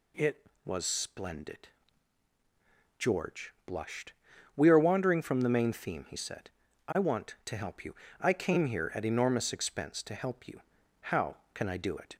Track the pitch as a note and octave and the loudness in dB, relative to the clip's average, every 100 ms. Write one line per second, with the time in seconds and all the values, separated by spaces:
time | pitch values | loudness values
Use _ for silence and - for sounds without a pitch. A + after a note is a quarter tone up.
0 | _ - D3+ - _ _ - F#2 - - | _ 0 0 0 _ _ -6 -4 -2 -4
1 | - - F#2 D#2 D2+ - - _ _ _ | -6 -8 -8 -8 -12 -14 -20 _ _ _
2 | _ _ _ _ _ _ _ _ _ _ | _ _ _ _ _ _ _ _ _ _
3 | B2 F#2 D#2 - - _ - F2 D2 - | 0 0 -2 -10 -16 _ -8 -8 -8 -12
4 | - _ _ - - - D#3 D#3+ E3 F#3+ | -14 _ _ -20 -14 4 8 8 8 4
5 | F#3 E3 - C3 B2 B2 A#2 A2 - D#2 | 2 2 2 2 4 4 2 -2 -8 -10
6 | - - - - - _ _ _ - - | -10 -12 -10 -12 -16 _ _ _ -4 0
7 | F3+ A2 - - - G#2+ G2+ - - - | 0 0 -4 -14 -10 -6 -8 -8 -14 -14
8 | - - F3 F#3 - F3+ D3 G2+ D#2+ A2 | -20 -2 0 2 2 2 2 0 -2 -2
9 | A2 A#2 B2+ B2 - - - - D2+ - | 0 2 4 2 -2 -4 -6 -6 -8 -10
10 | - G#2+ C3 - - - _ _ _ _ | -10 -6 -6 -8 -14 -18 _ _ _ _
11 | - D#3+ D#2+ - _ - G#2 F2+ F#2+ D2+ | -4 -2 -2 -8 _ -8 -6 -4 -4 -6
12 | - | -10